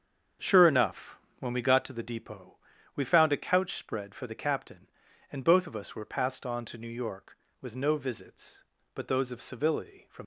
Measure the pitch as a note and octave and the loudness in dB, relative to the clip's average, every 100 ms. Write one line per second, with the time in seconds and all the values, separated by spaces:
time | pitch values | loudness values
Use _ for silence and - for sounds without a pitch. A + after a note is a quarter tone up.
0 | _ _ _ _ - F#3 F3 C3+ G2+ - | _ _ _ _ 4 8 8 8 2 0
1 | - - _ _ C3 B2 B2+ C3 - A#2 | -18 -20 _ _ -4 0 4 4 2 -8
2 | A2 A#2 A2+ G2+ F#2 _ _ _ _ - | -6 -8 -8 -16 -16 _ _ _ _ -6
3 | C3 E3+ D#3 C#3+ - F#3 F#3 - - G#2+ | 2 4 4 2 2 0 0 -8 -6 -6
4 | G2+ - A#2 A2 D3+ C3+ - F2+ - _ | -6 -10 -10 -4 -2 -2 -6 -18 -20 _
5 | _ _ _ C#3 C3 F#3 F3 A2+ F#2+ A2+ | _ _ _ 0 4 4 2 -8 -6 -10
6 | G#2 - C3 - B2+ A#2+ A#2 A#2 A#2 A#2 | -6 -2 -2 -2 -6 -6 -6 -10 -8 -6
7 | A#2 F#2+ - - _ _ B2+ A#2+ C#3+ D3+ | -6 -6 -16 -20 _ _ -10 -2 0 0
8 | C3 G2+ F2+ - - - _ _ _ - | -2 -6 -12 -16 -18 -18 _ _ _ -10
9 | B2 C3 B2 A#2+ - A#2 D3+ C#3 F2 F#2+ | -2 0 0 -6 -10 -2 0 -2 -6 -18
10 | _ - | _ -16